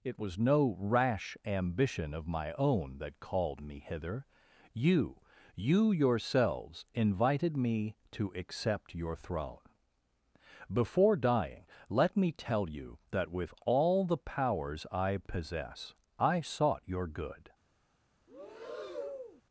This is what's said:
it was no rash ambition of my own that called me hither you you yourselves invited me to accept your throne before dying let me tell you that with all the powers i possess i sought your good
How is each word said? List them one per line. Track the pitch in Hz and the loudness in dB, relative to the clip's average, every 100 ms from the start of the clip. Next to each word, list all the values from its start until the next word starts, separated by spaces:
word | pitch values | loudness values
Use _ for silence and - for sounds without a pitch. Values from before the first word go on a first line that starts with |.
it | 123 117 | -8 -6
was | 104 87 | -6 0
no | 120 147 135 87 | 4 6 4 0
rash | 101 120 131 101 - - | 2 4 4 0 -6 -10
ambition | - 95 90 87 135 - 78 | -2 0 0 2 0 0 -4
of | 78 82 | -4 -4
my | 82 76 | -4 -4
own | - 143 113 69 67 | 0 2 2 -2 -8
that | 73 - | -10 -10
called | - 95 82 71 | -4 -2 -2 -4
me | 73 71 | -10 -12
hither | - 82 85 117 - _ _ _ - | -8 -6 -6 -6 -10 _ _ _ -12
you | 110 147 180 78 - _ - - | 0 4 4 2 -6 _ -20 -18
you | - 110 190 220 | -6 2 4 4
yourselves | 180 135 117 - 131 110 65 58 80 - | 4 4 4 2 2 2 0 -8 -16 -8
invited | - 107 92 123 143 170 | 2 2 4 2 4 0
me | 147 120 113 107 - _ | 0 0 0 -2 -8 _
to | - 101 | -4 -4
accept | 90 90 - 113 104 - | -4 -8 -4 -2 -2 -4
your | 87 82 | -6 -4
throne | 82 - 82 69 60 - _ _ _ _ _ _ _ - - - | -6 -4 -4 -4 -10 -20 _ _ _ _ _ _ _ -20 -20 -4
before | 107 117 180 208 | 0 2 4 4
dying | 185 123 120 71 58 - - - | 6 2 2 0 -8 -20 -20 -2
let | 107 170 202 | 2 4 4
me | 180 | 0
tell | - - 110 90 | 0 -2 -2 -2
you | 73 64 60 _ | -6 -10 -16 _
that | 98 82 | -2 -2
with | 90 85 - | -4 -6 -4
all | - 127 165 190 | 0 2 4 2
the | 185 165 | 2 -2
powers | - - 127 92 71 76 - | -4 -2 0 0 -2 -6 -4
i | 92 95 98 | -2 0 0
possess | - 95 80 82 60 - - - _ - | -4 -6 -4 -6 -6 -12 -18 -18 _ 0
i | 131 175 | 0 2
sought | - - 151 90 - | -4 2 2 2 -2
your | 90 | -4
good | 90 78 73 - - _ _ _ _ _ _ _ _ 277 403 440 466 453 - 453 554 539 480 294 _ | -4 -4 -6 -8 -18 _ _ _ _ _ _ _ _ -18 -18 -14 -12 -10 -10 -8 -10 -10 -16 -20 _